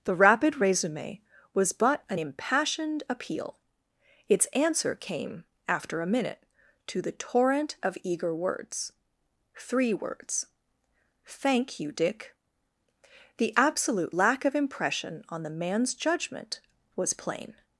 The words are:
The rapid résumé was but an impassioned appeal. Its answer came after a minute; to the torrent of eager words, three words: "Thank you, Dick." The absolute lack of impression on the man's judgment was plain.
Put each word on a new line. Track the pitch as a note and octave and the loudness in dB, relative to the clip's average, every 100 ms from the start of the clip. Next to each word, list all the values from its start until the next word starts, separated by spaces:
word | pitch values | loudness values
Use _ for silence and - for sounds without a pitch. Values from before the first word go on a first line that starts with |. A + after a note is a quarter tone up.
The | - | -2
rapid | F3 G3 A#3 D4+ | 8 8 10 4
résumé | D4 G3 F#3 F3 D3+ - - _ - _ | 4 2 4 0 -6 -8 -12 _ -20 _
was | G3 G3 | 2 2
but | - A#3 D4 - | 4 2 2 -2
an | F#3 | -4
impassioned | D3+ - - C4+ D4+ - D#4 D4+ - | -4 -8 -2 0 0 -2 -4 -4 -4
appeal. | B3 - - - _ _ _ _ _ _ _ _ | -8 -6 -8 -8 _ _ _ _ _ _ _ _
Its | F#3+ - | 2 2
answer | - D#4+ D#4+ - | 2 2 2 -2
came | C3+ - F3 - E3+ - _ - | -6 -8 -8 -8 -12 -18 _ -4
after | E3+ - D#3+ | -4 -2 -4
a | E3+ | 0
minute; | B3 F#3 - _ _ _ _ - | 0 -2 -6 _ _ _ _ -8
to | F#3+ | -6
the | E3 | -6
torrent | - - B3 B3+ C#4 D4+ - | -8 0 2 4 2 -2 -4
of | F#3+ F3+ | -4 -4
eager | F#3 F3 F3 | -4 -2 -2
words, | D#3+ F3+ - - - - _ _ _ _ _ _ - | -2 -4 -4 -8 -10 -10 _ _ _ _ _ _ -20
three | - B3 B3 | -2 0 2
words: | F#3+ - - - - - _ _ _ _ _ _ _ | 0 -4 -10 -8 -8 -8 _ _ _ _ _ _ _
"Thank | - - C#4 B3+ C4 - | -20 -4 0 2 0 -6
you, | D3+ | -8
Dick." | D3+ E3 - - _ _ _ _ _ _ _ _ - - - | -2 -2 -2 -18 _ _ _ _ _ _ _ _ -20 -20 -2
The | A3+ A3 | 2 4
absolute | C#4+ D4+ - G#3 D#3+ | 4 2 -2 0 0
lack | E3+ G3+ C4 | 2 2 4
of | C#4 | 0
impression | D4 C#4 - D3+ - - D#3+ - | 0 -4 -2 -4 -4 -8 -12 -12
on | E3 | -8
the | D#3+ | -8
man's | D#3 F3 G#3 B3 | -6 -2 -2 -2
judgment | - D4+ E4+ - - - - _ _ _ - | -2 -2 -2 -4 -10 -12 -14 _ _ _ -4
was | F#3 | -4
plain. | - - - - - _ | -4 -6 -8 -12 -18 _